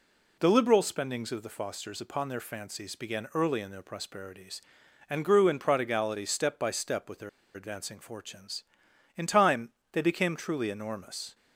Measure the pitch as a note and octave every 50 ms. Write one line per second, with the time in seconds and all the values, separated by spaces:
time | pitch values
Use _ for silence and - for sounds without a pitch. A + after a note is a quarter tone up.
0 | _ _ _ _ _ _ _ _ - E3+ G#3 B3+ A#3+ A#3 A#3 G3+ - - - -
1 | C#3 C3+ B2+ A#2+ A#2 - B2+ A2 G#2+ A2 - - G#2+ G2+ F#2+ - - G#2+ G#2 -
2 | - _ - C#3+ C#3 C#3 B2+ A#2+ - - A#2+ G#2+ G#2 F#2+ - - G#2 F#2+ - _
3 | B2+ G#2+ A2+ G#2+ G#2+ - - D#3+ D#3+ E3 C#3 A2+ G2+ G2 G2 F#2+ F#2 - G#2+ G2
4 | - - - G2+ F#2+ F#2+ F#2+ G2 F#2 F#2+ - - _ _ _ _ _ _ _ _
5 | - _ C#3+ D3+ D3+ E3 G3+ G3+ G3 F3+ D3 C3+ - - C#3+ C3 B2 A#2 A#2 A2
6 | A2 G#2+ G#2+ G#2 G2+ G2 - - D#3 D3 - _ B2+ A2+ G2+ - - - C3 G2+
7 | _ - G2 _ A2 G2+ _ _ _ _ - G2 F#2+ G#2+ G#2 G2 - - A2+ F#2+
8 | - - A#2 G#2 - - - G2 G2 G2+ - - _ _ _ _ _ _ _ _
9 | _ _ _ - E3+ - - G#3 G3 F3+ C#3 A#2 A#2 - _ _ _ _ - E3
10 | D3+ E3+ E3+ - F#3+ F3 E3 - - - E3 C#3+ A#2 G#2 G2+ G#2 G#2+ A2 A2 G2+
11 | F2 - - - - - - _ _ _ _